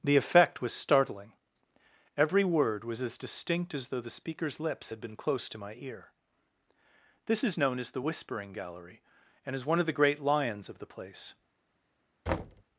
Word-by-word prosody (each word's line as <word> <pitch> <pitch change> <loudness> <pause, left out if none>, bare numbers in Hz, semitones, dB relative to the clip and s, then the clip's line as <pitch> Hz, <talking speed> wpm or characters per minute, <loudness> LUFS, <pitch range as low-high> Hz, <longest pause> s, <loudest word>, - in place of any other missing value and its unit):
The 145 0 +5
effect 145 +2 +6
was 120 - 0
startling; 110 -7 +2 0.8
every 160 +7 +5
word 145 - +2
was 115 +2 -5
as 120 -2 -3
distinct 175 0 -1
as 135 -2 -6
though 130 -2 -3
the 120 - -10
speaker's 160 0 -5
lips 160 0 -4
had 110 -1 -8
been 110 -2 -10
close 140 -5 -1
to 110 - -10
my 100 +1 -10
ear. 130 +1 -12 1.1
This 225 +1 +3
is 195 -9 0
known 130 -3 +2
as 120 - -5
the 130 - -5
Whispering 120 -9 -4
Gallery, 90 -3 -12 0.4
and 130 - -5
is 130 -2 -5
one 165 +3 +3
of 175 - +3
the 160 - 0
great 145 0 +4
lions 140 -8 0
of - - -14
the - - -14
place. - - -11
135 Hz, 175 wpm, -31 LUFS, 115-155 Hz, 1.1 s, effect